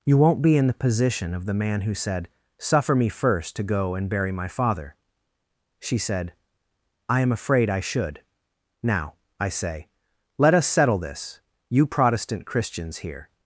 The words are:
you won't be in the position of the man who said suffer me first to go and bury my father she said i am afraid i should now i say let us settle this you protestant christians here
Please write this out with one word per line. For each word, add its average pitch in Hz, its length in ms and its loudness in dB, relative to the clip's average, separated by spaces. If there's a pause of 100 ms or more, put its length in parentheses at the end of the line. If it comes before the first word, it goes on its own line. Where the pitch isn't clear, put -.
you 139 120 6
won't 151 240 4
be 156 160 6
in 135 100 4
the 127 60 2
position 117 600 0
of 90 120 -6
the 101 80 -2
man 104 280 -2
who 107 140 -2
said 92 320 -4 (300)
suffer 147 380 2
me 120 140 2
first 95 460 -2
to 110 80 -4
go 98 320 -2
and 95 140 -4
bury 95 220 -2
my 92 160 -6
father 90 480 -4 (840)
she - 180 -4
said 92 360 -4 (760)
i 127 120 2
am 127 100 2
afraid 120 380 2
i 95 100 0
should 92 420 -4 (600)
now 92 320 -2 (240)
i 98 100 -2
say 82 380 -8 (500)
let 151 160 6
us 170 140 4
settle 123 320 2
this - 420 -12 (280)
you 139 180 4
protestant 117 580 0
christians - 540 -6
here 73 320 -12 (140)